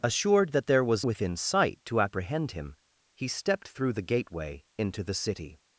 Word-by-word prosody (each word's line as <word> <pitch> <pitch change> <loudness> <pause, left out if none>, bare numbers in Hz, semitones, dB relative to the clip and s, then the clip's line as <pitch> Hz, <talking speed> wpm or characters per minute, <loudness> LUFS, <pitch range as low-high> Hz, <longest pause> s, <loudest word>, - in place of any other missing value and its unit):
Assured 200 - +4
that 140 -2 +1
there 130 -2 +5
was 115 -3 +1
within 105 -7 -1
sight 85 - +2
to - - +1
apprehend 100 - -1
him 75 -4 -10 0.4
he 130 - -3
stepped 195 +8 -1
through 130 -2 -2
the 110 - -4
gateway 85 -9 -4
into 100 -1 -3
the 100 - -4
city. 95 - -4
115 Hz, 175 wpm, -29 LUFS, 95-135 Hz, 0.4 s, there